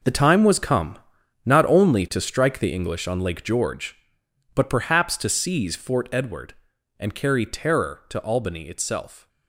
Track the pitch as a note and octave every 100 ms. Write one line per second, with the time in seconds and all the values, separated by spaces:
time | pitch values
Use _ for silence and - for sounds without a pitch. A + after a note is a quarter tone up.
0 | - - C#3+ F#3 D3+ F#3+ - A#2+ D#2 -
1 | _ _ _ _ A#2+ D3 - E3+ G3 A2
2 | F2 F#2 - - C3 - G2 F2 F2 E2+
3 | - F2+ F#2 E2+ - A#2+ E2+ A#1+ - -
4 | _ _ _ _ _ - C3+ B2 - E3
5 | F3 - G#2+ - F3+ F3+ F2+ - - B2+
6 | - B2 C3 D#2 A#1+ - _ _ _ _
7 | G#2+ - C#3 C3 G#2+ - D3+ D#3+ D2+ D2+
8 | _ A2+ - A#2+ G#2 E2 D#2 F2 - G2+
9 | - - _ _